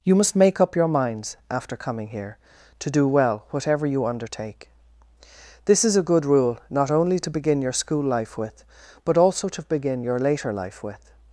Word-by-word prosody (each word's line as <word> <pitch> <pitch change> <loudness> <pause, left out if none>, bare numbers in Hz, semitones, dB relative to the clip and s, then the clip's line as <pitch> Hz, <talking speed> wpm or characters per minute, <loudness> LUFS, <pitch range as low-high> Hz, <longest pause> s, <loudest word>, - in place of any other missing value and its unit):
You 190 -1 +5
must 205 +1 +4
make 190 0 +5
up 185 - +3
your 170 -1 +3
minds, 120 -8 -2
after 125 0 -6
coming 115 -3 -7
here, 105 -1 -11 0.4
to - - -5
do 145 -1 +3
well 125 -7 +2
whatever 150 +1 -1
you 135 -2 -1
undertake. 115 -3 -8 1.0
This 205 +3 +6
is 220 -2 +3
a 195 - +5
good 170 -3 +2
rule 130 -5 +3
not 140 +1 +1
only 170 +4 +2
to 170 - -6
begin 155 -2 0
your 130 -1 -2
school 150 +4 -1
life 120 -5 -2
with, 110 -1 -9 0.4
but 165 - +1
also 185 +3 +4
to 180 - -9
begin 145 -5 -3
your 125 +1 -3
later 140 -4 -1
life 95 +1 -9
with. 105 0 -11
140 Hz, 190 wpm, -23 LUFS, 120-165 Hz, 1.0 s, This